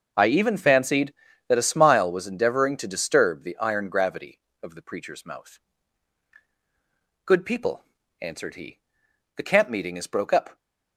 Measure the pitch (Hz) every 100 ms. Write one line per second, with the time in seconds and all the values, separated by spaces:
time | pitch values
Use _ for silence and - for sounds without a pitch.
0 | _ - 107 156 220 208 147 131 127 143
1 | 135 _ _ _ _ 120 - 160 156 120
2 | 90 90 95 92 113 127 135 143 104 92
3 | - 147 101 76 80 - 110 104 98 98
4 | 92 82 73 _ _ _ 87 82 - 92
5 | 80 76 82 69 - - _ _ _ _
6 | _ _ _ _ _ _ _ _ _ _
7 | _ _ - 185 185 240 147 65 _ _
8 | _ _ 82 82 87 90 78 _ _ _
9 | _ _ _ - - 202 214 107 90 87
10 | - 101 101 165 - _ _ _ _